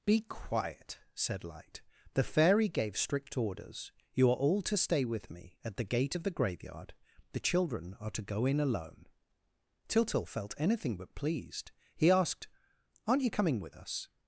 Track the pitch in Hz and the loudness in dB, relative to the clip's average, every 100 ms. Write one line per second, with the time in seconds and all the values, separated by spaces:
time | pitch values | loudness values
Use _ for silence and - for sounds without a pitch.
0 | - 220 - - - 113 82 78 - - | 4 2 2 -10 -2 -2 -2 -8 -16 -18
1 | _ - - 98 85 78 - - - _ | _ -6 -4 -4 -6 -12 -18 -20 -20 _
2 | - - - - 160 208 214 - 110 104 | -4 -2 2 4 6 6 4 0 -2 -2
3 | - 143 - 127 110 90 85 - - _ | -2 -2 -2 -2 -2 -2 -10 -12 -14 _
4 | _ - 127 127 139 202 - 208 - 156 | _ 4 4 4 2 2 0 -2 2 0
5 | 123 110 - 87 85 _ 117 95 101 120 | 0 -4 -6 -16 -16 _ -8 -6 -2 0
6 | 139 175 190 170 107 87 73 78 90 - | 0 -2 -4 0 -2 -2 -10 -12 -14 -18
7 | _ - _ 123 - 175 170 110 87 101 | _ -20 _ -4 0 0 0 -4 -6 -8
8 | 107 - 98 104 131 147 143 98 80 - | -8 -6 -4 0 2 2 2 0 -4 -16
9 | - _ _ _ _ _ _ _ - 226 | -20 _ _ _ _ _ _ _ 0 2
10 | 233 120 87 110 101 - 160 226 139 92 | 2 0 -2 -6 -6 -2 0 2 -2 -4
11 | 92 - 147 160 87 - - _ _ - | -8 -4 -2 -2 -6 -12 -12 _ _ 2
12 | 160 185 170 - - _ _ _ _ _ | 6 6 4 -4 -12 _ _ _ _ _
13 | - 277 262 - 185 117 80 - - - | 0 2 2 2 2 2 -4 -12 -10 -10
14 | - _ | -12 _